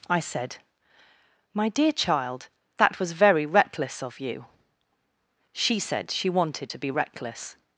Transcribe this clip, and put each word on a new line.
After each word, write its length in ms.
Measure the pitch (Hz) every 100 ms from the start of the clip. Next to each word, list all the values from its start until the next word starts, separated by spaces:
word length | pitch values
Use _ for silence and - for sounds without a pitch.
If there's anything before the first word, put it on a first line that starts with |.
| -
I 100 | 175
said," 380 | - 135 127 - _ _ _ _ _ _ _ _ _
My 160 | 208 220
dear 220 | 240 311
child, 580 | 294 - 151 123 127 - _ _ -
that 220 | 220 -
was 120 | 180
very 340 | 165 202 165
reckless 560 | 151 190 - - 131 -
of 180 | 127 -
you." 280 | 131 117 120 _ _ _ _ _ _ _ _ _ _
She 300 | - - 220
said 280 | - 113 -
she 200 | - 190
wanted 420 | 180 160 - 135
to 100 | 127
be 140 | 139
reckless. 680 | 139 - - 120 - - - _